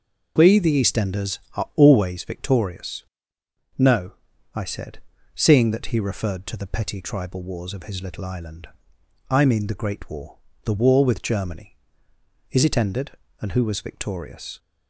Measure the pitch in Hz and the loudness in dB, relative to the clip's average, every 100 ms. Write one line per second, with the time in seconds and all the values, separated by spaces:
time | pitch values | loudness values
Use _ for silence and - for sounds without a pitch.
0 | _ _ _ - 175 208 170 147 123 113 | _ _ _ 6 6 6 4 2 0 0
1 | 98 101 98 - _ - - - 147 123 | -2 -4 -6 -8 _ -8 -6 6 8 8
2 | 92 90 - - - 127 98 87 - - | 4 -6 -10 -10 -2 0 0 -8 -14 -14
3 | _ _ _ _ _ _ _ - 131 113 | _ _ _ _ _ _ _ 2 4 4
4 | 90 _ _ _ _ - 95 - 98 - | -2 _ _ _ _ -8 -8 -8 -10 -12
5 | - _ _ - - 143 113 107 - 117 | -18 _ _ -2 4 6 4 -2 -2 -2
6 | 98 - 110 92 - 98 98 - 107 98 | -4 -4 -4 -6 -8 -10 -4 -4 -4 -8
7 | - 101 90 95 90 90 90 98 - 95 | -8 -8 -6 -8 -8 -8 -8 -10 -10 -10
8 | 92 - 92 92 82 82 - _ _ _ | -8 -8 -8 -8 -10 -14 -18 _ _ _
9 | _ _ _ 131 143 110 104 104 107 101 | _ _ _ 2 4 2 -2 -4 -4 -6
10 | - 76 67 - _ _ - 101 127 131 | -10 -10 -12 -18 _ _ -4 2 4 4
11 | 135 113 - 107 92 78 - _ _ _ | 4 0 -2 -4 -4 -10 -16 _ _ _
12 | _ _ _ _ _ 131 151 - 104 95 | _ _ _ _ _ 0 2 2 -2 -4
13 | 143 - _ _ 90 123 110 101 - _ | -8 -14 _ _ -4 -2 -2 -4 -8 _
14 | - 92 76 - - - _ _ | -8 -8 -10 -14 -16 -18 _ _